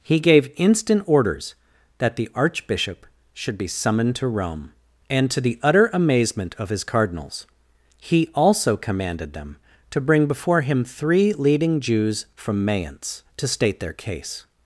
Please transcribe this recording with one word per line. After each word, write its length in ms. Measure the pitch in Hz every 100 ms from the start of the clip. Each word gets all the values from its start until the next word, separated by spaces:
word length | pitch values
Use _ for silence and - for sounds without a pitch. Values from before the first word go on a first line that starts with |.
He 180 | - 160
gave 320 | 165 156 131
instant 480 | - 185 220 - 214
orders 500 | 190 147 104 71 - - _ _ _ _
that 160 | 117
the 140 | 117 113
archbishop 680 | - 156 - - 98 - 87 - _ _
should 240 | - - 101
be 100 | 92
summoned 480 | - 117 110 120 123
to 100 | 127
Rome, 440 | 107 87 80 71 _ _ _ _
and 200 | 135 131
to 100 | 143
the 180 | 123 117
utter 280 | 147 185 220
amazement 640 | 180 165 123 117 - 90 -
of 120 | 95
his 140 | 101
cardinals 640 | - 117 107 85 71 - - _ _ _ _ _
he 280 | - 165 160
also 420 | - 170 208 -
commanded 580 | 104 - 95 92 82 78
them 240 | 76 73 71 _ _ _
to 100 | 151
bring 240 | 135 156
before 360 | 147 143 - 170
him 220 | 135 135
three 500 | 120 - 151 180 202
leading 460 | 156 143 147 165 156
Jews 460 | 123 110 107 107 -
from 320 | - - 101
Mayence, 560 | 101 101 78 69 - - _ -
to 100 | 135
state 320 | - 113 95
their 140 | 82
case. 540 | - - 80 - - _ _